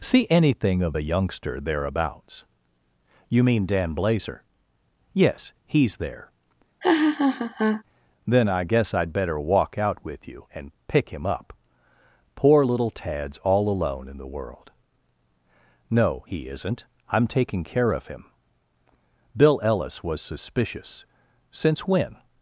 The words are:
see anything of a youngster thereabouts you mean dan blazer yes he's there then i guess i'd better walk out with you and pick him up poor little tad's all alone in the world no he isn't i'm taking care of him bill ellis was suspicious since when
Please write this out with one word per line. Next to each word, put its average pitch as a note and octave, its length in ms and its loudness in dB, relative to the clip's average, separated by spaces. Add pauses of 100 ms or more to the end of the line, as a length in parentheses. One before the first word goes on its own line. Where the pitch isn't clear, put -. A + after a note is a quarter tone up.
see B3+ 300 4
anything B2+ 500 4
of E2 160 0
a D#2 80 -2
youngster D#2 560 -2
thereabouts D2 840 -4 (840)
you A#2+ 140 4
mean A#2 240 2
dan F2+ 280 0
blazer G2 500 -2 (680)
yes - 380 2 (160)
he's C3+ 300 2
there - 340 -10 (1900)
then A#2 220 4
i F#2 160 0
guess A2 300 0
i'd E2+ 180 0
better E2+ 260 -2
walk E2 400 2
out G#2 280 -4
with D2 200 -12
you - 260 -18
and C#2+ 180 -14 (160)
pick - 240 -2
him D2+ 160 -8
up - 260 -6 (840)
poor D3 280 6
little A#2+ 280 0
tad's D2 460 -8
all G2+ 300 2
alone C#2+ 400 -2
in C2+ 100 -14
the C2+ 120 -12
world C2+ 400 -12 (1200)
no G#2 360 2
he C#2+ 240 -8
isn't F#2 340 -6 (240)
i'm A#2 180 2
taking A2 380 -2
care A#2+ 300 0
of C2 140 -8
him C2+ 220 -16 (1040)
bill C#3 300 4
ellis G2+ 400 -2
was D#2+ 160 -4
suspicious - 840 -8 (460)
since - 360 -2
when D3+ 300 0 (240)